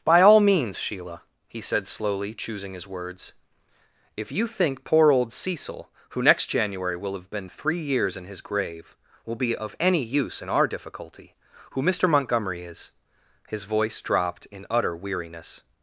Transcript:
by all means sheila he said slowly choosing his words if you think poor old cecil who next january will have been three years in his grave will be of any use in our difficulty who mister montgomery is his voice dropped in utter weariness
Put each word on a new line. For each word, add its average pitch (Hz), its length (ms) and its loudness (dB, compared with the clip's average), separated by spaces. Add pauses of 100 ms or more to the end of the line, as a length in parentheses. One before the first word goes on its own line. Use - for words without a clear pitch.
by 170 180 8
all 214 180 10
means 180 400 2
sheila 87 420 -8 (260)
he 113 140 -10
said 104 260 -2
slowly 101 460 -4
choosing 98 400 -8
his 92 140 -12
words 92 460 -10 (840)
if 110 140 -8
you 196 160 -2
think 147 360 -2
poor 160 280 6
old 123 200 2
cecil - 600 -8 (180)
who 123 140 -4
next 151 240 4
january 95 500 -2
will 98 160 -4
have 95 160 -10
been 95 200 -8
three 160 340 -4
years 117 360 0
in 90 80 -8
his 92 160 -10
grave 87 540 -4 (300)
will 117 100 -4
be 117 220 0
of 107 240 -6
any 175 220 2
use 117 380 -2
in 92 80 -8
our 131 200 2
difficulty - 680 -10 (360)
who 135 120 -2
mister 175 240 2
montgomery 117 560 0
is 87 300 -14 (560)
his 104 160 -6
voice 107 360 0
dropped 90 520 0
in 98 180 -14
utter 104 240 2
weariness 85 680 -6 (200)